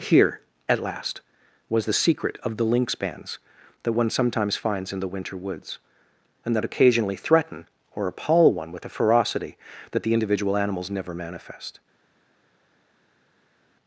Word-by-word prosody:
Here, - - +5 0.3
at - - +3
last, - - -5 0.5
was 115 -1 +1
the 105 - -2
secret 165 +6 +2
of 110 -3 -3
the 115 - +1
lynx 120 +2 +2
bands - - -7 0.4
that 115 - 0
one 115 -1 +1
sometimes 115 -5 +1
finds 100 -3 -3
in 95 - -4
the 95 - -3
winter 95 0 -7
woods, 95 +1 -8 0.7
and 115 0 0
that 110 - 0
occasionally 115 -6 +4
threaten 160 - +2 0.3
or 100 -2 -2
appall 160 - +5
one 80 +1 -7
with 90 - -11
a - - -11
ferocity 115 0 +2 0.3
that - - -2
the 110 - +1
individual 105 -3 +1
animals 100 -2 -1
never 95 -3 -5
manifest. 85 0 -10
105 Hz, 145 wpm, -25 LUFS, 95-115 Hz, 0.7 s, Here